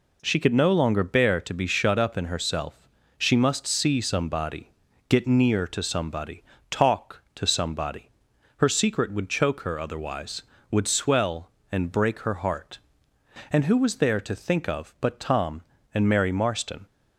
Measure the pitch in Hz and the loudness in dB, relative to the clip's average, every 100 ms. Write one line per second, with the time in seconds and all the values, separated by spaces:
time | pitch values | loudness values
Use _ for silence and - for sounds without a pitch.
0 | _ _ - 160 143 123 165 190 123 101 | _ _ -4 0 2 4 4 4 2 2
1 | 92 127 120 87 - 90 90 - 107 101 | 2 2 2 0 -4 -6 -2 0 0 2
2 | 117 - 85 85 - 85 78 _ _ _ | 0 -2 -6 -4 -4 -4 -6 _ _ _
3 | _ _ - 123 131 139 - - 151 135 | _ _ 2 4 4 0 -6 -2 0 0
4 | - 92 85 80 76 78 - _ _ _ | -2 -2 -2 -4 -6 -8 -16 _ _ _
5 | _ 123 127 123 123 104 90 - 90 87 | _ 2 4 4 4 2 -2 -6 -4 -4
6 | 82 78 76 87 _ _ _ - 139 104 | -4 -8 -10 -14 _ _ _ 2 4 4
7 | _ - _ - 101 - 82 78 73 - | _ -20 _ -4 -2 0 -2 -4 -6 -8
8 | _ _ _ _ _ _ 143 - 214 208 | _ _ _ _ _ _ 2 2 0 0
9 | 110 104 95 - 143 139 90 78 80 80 | -2 -4 -4 0 0 0 -6 -6 -6 -8
10 | 76 69 71 - _ _ _ 107 101 - | -8 -8 -10 -14 _ _ _ 0 0 -2
11 | - 135 98 82 82 _ _ 98 87 104 | 2 2 0 -4 -12 _ _ -2 0 2
12 | 107 110 113 98 98 76 - - _ _ | 0 0 -6 -2 -4 -4 -10 -20 _ _
13 | _ _ _ - - 151 143 247 254 - | _ _ _ -20 -2 0 2 2 2 2
14 | 131 107 - 98 - 175 - 76 - _ | 0 0 -2 -8 -2 -2 0 -6 -8 _
15 | 123 - - 127 82 80 - _ _ 107 | -4 -4 0 0 0 -6 -14 _ _ 0
16 | 104 104 92 95 113 110 - - 101 _ | 4 4 2 0 -2 -2 -10 -12 -16 _
17 | _ | _